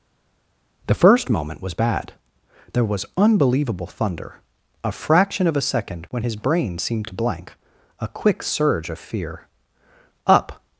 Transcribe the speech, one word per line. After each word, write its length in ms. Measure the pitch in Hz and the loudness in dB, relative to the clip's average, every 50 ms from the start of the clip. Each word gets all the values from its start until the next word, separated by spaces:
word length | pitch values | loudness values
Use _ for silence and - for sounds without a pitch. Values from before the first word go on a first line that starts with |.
| _ _ _ _ _ _ _ _ _ _ _ _ _ _ _ _ _ | _ _ _ _ _ _ _ _ _ _ _ _ _ _ _ _ _
The 80 | - - | -2 2
first 340 | - - 190 233 247 - - | 6 8 8 8 6 4 0
moment 320 | 113 87 73 76 76 - | 0 0 0 -4 -8 -6
was 120 | - 92 | -6 -6
bad. 400 | 87 - 113 120 104 - - - - _ _ _ _ _ _ _ _ - - - | -2 0 0 0 0 -2 -4 -8 -18 _ _ _ _ _ _ _ _ -20 -20 -2
There 120 | - 123 120 | 0 0 2
was 220 | 101 104 95 - - _ | 2 0 -4 -4 -6 _
unbelievable 720 | - 202 226 226 185 143 127 123 143 147 123 101 87 87 | 2 4 4 6 4 4 2 2 0 -2 -2 -4 -6 -8
thunder, 500 | - - - 113 101 87 - - - - - _ _ _ _ _ _ _ _ - | -12 -4 -4 -2 -2 -2 -6 -10 -12 -14 -18 _ _ _ _ _ _ _ _ -6
a 80 | 110 | -6
fraction 560 | - - - - 156 175 196 196 - - 185 170 | -6 -6 0 2 4 4 4 2 0 0 0 0
of 80 | 147 | 2
a 60 | 143 | 0
second 440 | - - - 120 - - 87 85 85 - | -2 0 -2 -2 -2 -4 -10 -10 -10 -6
when 120 | - 123 | -6 -4
his 160 | 113 120 110 | -4 -4 -4
brain 420 | 98 - 131 160 175 143 95 87 | -2 -2 0 0 0 0 -2 -4
seemed 300 | 87 - - 120 110 107 | -6 -4 -4 -2 -4 -4
to 60 | - 92 | -6 -6
blank, 400 | 92 113 120 95 80 87 - - _ _ _ _ _ _ _ _ _ | -2 -2 -2 -2 -4 -10 -18 -20 _ _ _ _ _ _ _ _ _
a 80 | 117 | -8
quick 360 | - _ - - 214 190 - - | -8 _ 0 0 0 0 0 -6
surge 460 | - - - 156 147 110 82 80 - | -8 -4 0 0 0 0 0 -4 -6
of 100 | 117 - | -10 -10
fear. 420 | - - - 104 87 78 80 - - _ _ _ _ _ _ _ _ _ _ _ _ _ _ _ _ | -8 -8 -6 -6 -4 -6 -8 -12 -16 _ _ _ _ _ _ _ _ _ _ _ _ _ _ _ _
Up. 360 | - 190 131 - - - - _ _ _ | 4 4 4 2 -2 -16 -18 _ _ _